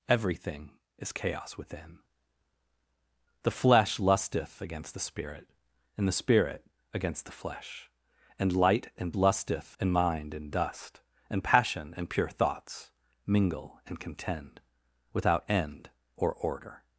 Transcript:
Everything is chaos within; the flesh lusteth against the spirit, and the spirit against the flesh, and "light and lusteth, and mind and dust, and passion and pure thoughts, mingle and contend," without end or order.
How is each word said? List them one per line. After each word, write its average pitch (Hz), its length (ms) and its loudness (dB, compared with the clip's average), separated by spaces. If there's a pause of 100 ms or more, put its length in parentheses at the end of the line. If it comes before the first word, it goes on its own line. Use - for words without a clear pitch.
Everything 87 640 0 (260)
is - 160 -10
chaos - 440 -4
within; 80 420 -14 (1400)
the 113 80 2
flesh 117 480 6
lusteth 95 600 2
against 80 360 -8
the 92 60 -10
spirit, 76 480 -10 (500)
and 101 100 2
the 92 80 0
spirit 104 500 2 (280)
against 92 320 -4
the - 100 -16
flesh, - 560 -12 (480)
and 95 160 2
"light 92 420 4
and 87 180 -4
lusteth, 95 640 2
and 95 120 2
mind 82 420 0
and 76 180 -10
dust, - 500 -6 (260)
and 98 160 -2
passion 87 540 2
and 87 100 -4
pure 87 220 0
thoughts, - 600 -4 (340)
mingle 87 600 0
and 85 140 -10
contend," 78 640 -8 (500)
without 90 380 2
end 76 400 -2 (260)
or 87 180 0
order. - 500 -6 (140)